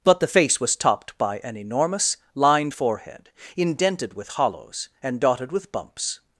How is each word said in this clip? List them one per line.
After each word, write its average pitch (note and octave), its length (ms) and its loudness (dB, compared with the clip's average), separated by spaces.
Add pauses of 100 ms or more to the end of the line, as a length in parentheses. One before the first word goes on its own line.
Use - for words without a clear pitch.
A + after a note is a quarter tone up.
But F3+ 160 6
the E3 80 2
face E3 320 2
was B2 160 0
topped - 440 0
by G#2 240 -2
an A#2 120 -10
enormous, C3+ 600 -2 (160)
lined D3 400 4
forehead, - 600 -6 (260)
indented F3 580 -2
with G#2 160 -12
hollows F#2 600 -4 (120)
and B2+ 180 -4
dotted C3 320 0
with F#3+ 200 -6
bumps. - 480 -8 (200)